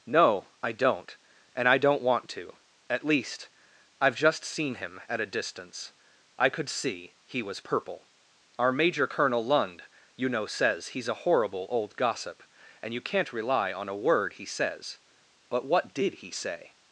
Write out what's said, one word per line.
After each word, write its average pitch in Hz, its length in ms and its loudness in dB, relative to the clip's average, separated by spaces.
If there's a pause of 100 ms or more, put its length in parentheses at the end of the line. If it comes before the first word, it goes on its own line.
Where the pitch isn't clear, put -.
"No, 120 420 4 (160)
I 117 80 -2
don't, 113 440 0 (400)
and 123 140 2
I 131 80 8
don't 143 240 4
want 123 280 2
to. 90 260 -12 (340)
At 123 160 -2
least, 147 440 -2 (520)
I've 135 140 6
just 156 280 4
seen 143 320 -6
him 92 320 -12
at 113 140 -4
a 104 60 -2
distance. 98 680 -8 (460)
I 127 100 4
could 139 200 -4
see 90 440 -6 (100)
he 127 200 -6
was 98 160 -6
purple. - 500 -4 (520)
Our 123 120 4
Major 139 380 2
Colonel 123 360 2
Lund, 110 380 0 (320)
you 127 140 0
know 110 160 0
says 101 440 0
he's 120 180 -6
a - 180 -6
horrible 104 440 2
old 107 260 -2
gossip, 110 480 -2 (360)
and 113 140 -8
you 120 80 -6
can't - 320 -2
rely 113 400 0
on 98 160 -6
a 98 80 -4
word 110 360 2
he - 120 -14
says. - 540 -6 (500)
But 120 160 -2
what 143 300 0
did 185 200 0
he 92 140 -16
say?" - 460 -10 (160)